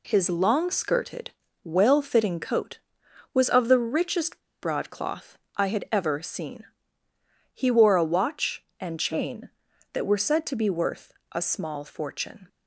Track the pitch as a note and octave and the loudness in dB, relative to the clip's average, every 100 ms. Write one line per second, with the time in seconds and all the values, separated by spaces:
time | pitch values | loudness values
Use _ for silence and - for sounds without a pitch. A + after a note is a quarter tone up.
0 | - G3+ F3+ E3+ F#3 C#4 F4 - - - | 2 0 2 0 2 2 0 -4 -2 -2
1 | - - - _ _ _ E3+ E3 A3 D4 | -2 -10 -12 _ _ _ -4 2 4 4
2 | C#4 A#3 G#3+ E3+ - G#3+ - - _ _ | 4 2 2 -4 -2 -4 -4 -16 _ _
3 | _ - - B3+ B3+ B3+ A#3 B3+ A#3 C#4+ | _ -20 -2 0 4 2 4 2 4 -2
4 | F4 F4 D#4+ - _ _ E3 D3 - - | -2 -2 -4 -10 _ _ -4 -4 -6 -6
5 | - F#3 - _ _ - G3 G3+ - G#3 | -6 -6 -14 _ _ -2 -2 -2 -2 -2
6 | E3+ C#3+ - - D3+ - - _ _ _ | 0 -4 -6 -8 -10 -10 -20 _ _ _
7 | _ _ _ _ _ - B3+ A#3 G#3+ F#3 | _ _ _ _ _ -2 2 6 8 6
8 | D#3+ E3+ B3 - - - _ _ F3 D#3+ | 4 2 0 -2 -6 -6 _ _ -8 -6
9 | - D#3+ D#3+ A#2+ - _ _ _ _ - | -2 -2 -2 -6 -14 _ _ _ _ -4
10 | F3+ G3+ - D#4 D#4+ A3 G#3+ E3 D#3+ - | 0 0 2 0 -2 -2 0 2 -2 -2
11 | - _ _ F3+ F3 - D#3+ D3 D3 - | -16 _ _ -6 -4 -4 -6 -6 -10 -8
12 | D3 - - - F#3 _ | -8 -6 -10 -10 -20 _